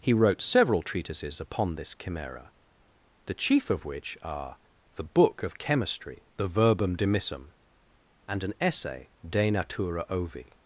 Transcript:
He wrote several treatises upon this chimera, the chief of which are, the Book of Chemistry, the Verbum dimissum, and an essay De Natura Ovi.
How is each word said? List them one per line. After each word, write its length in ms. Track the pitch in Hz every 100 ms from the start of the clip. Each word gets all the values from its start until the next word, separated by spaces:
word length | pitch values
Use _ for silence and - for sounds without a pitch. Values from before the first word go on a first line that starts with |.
He 120 | -
wrote 280 | 113 110 92
several 400 | - 247 165 95
treatises 580 | - 90 82 80 73 -
upon 360 | - - 95
this 180 | 73 -
chimera, 560 | - - 85 69 64 - _ _ _ _ _ _ _ -
the 80 |
chief 340 | - - 277 -
of 160 | 90
which 320 | 76 71 - -
are, 360 | 82 73 67 - _ _ _ -
the 80 |
Book 400 | 78 170 175 -
of 160 | 90 -
Chemistry, 680 | - 147 101 - - - _ -
the 100 | 98
Verbum 500 | 92 113 98 98 90
dimissum, 520 | 98 101 - 69 69 _ _ _ _ _ _ _ -
and 160 | 98
an 100 | 95 -
essay 480 | 180 - - 64 65 _ 85
De 220 | 104 107
Natura 540 | 101 - - 92 85 -
Ovi. 420 | 95 87 64 - _